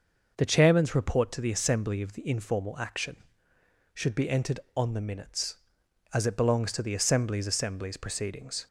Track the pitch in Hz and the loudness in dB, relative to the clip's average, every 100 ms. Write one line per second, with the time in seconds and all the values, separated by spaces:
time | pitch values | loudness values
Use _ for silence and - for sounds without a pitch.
0 | _ _ _ - 139 - 156 170 151 139 | _ _ _ -2 2 8 8 8 4 0
1 | - 131 113 - 117 101 - 113 107 101 | 2 2 0 -2 -4 0 2 2 0 -2
2 | 98 - 269 120 - 110 98 - 117 - | -4 -6 -4 -4 -2 -2 -2 -8 -8 -6
3 | - - _ _ _ _ _ _ _ - | -8 -10 _ _ _ _ _ _ _ -4
4 | 139 113 139 131 127 131 _ - 120 110 | -2 0 0 0 0 -4 _ -2 0 -2
5 | 104 95 - - - - _ _ _ _ | -4 -8 -8 -6 -6 -8 _ _ _ _
6 | _ 123 113 101 120 117 110 - 110 101 | _ 0 0 2 2 2 0 -4 -4 -2
7 | - 127 117 104 101 - 110 95 95 95 | 2 2 2 -2 -2 -2 -4 -4 -8 -8
8 | 104 - 101 90 131 - - | -8 -6 -6 -8 -10 -10 -10